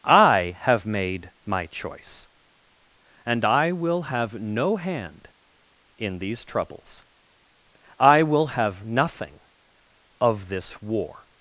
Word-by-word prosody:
'I 90 0 +7
have 115 -3 +2
made 95 -4 -4
my 95 -4 -3
choice, 80 - -8 1.0
and 120 -1 0
I 155 +4 +4
will 170 0 -2
have 120 -6 -4
no 115 - -1
hand 170 - -8 0.7
in 100 -5 -5
these 100 +6 -6
troubles. - - -7 1.0
I 145 +3 +9
will 155 0 +2
have 100 -4 -2
nothing 135 +8 -2 0.8
of 105 -6 +1
this 95 +1 -8
war. 110 0 -6
115 Hz, 110 wpm, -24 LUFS, 95-150 Hz, 1.0 s, I